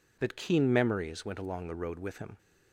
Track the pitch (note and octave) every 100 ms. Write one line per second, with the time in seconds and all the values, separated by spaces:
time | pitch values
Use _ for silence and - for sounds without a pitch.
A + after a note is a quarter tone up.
0 | _ _ B2 - - E3 C3+ B2 A#2+ G2+
1 | D#2+ D#2+ G2+ F#2+ F#2+ F2+ F2 E2+ E2+ E2+
2 | G2 - G#2 G#2+ _ _ _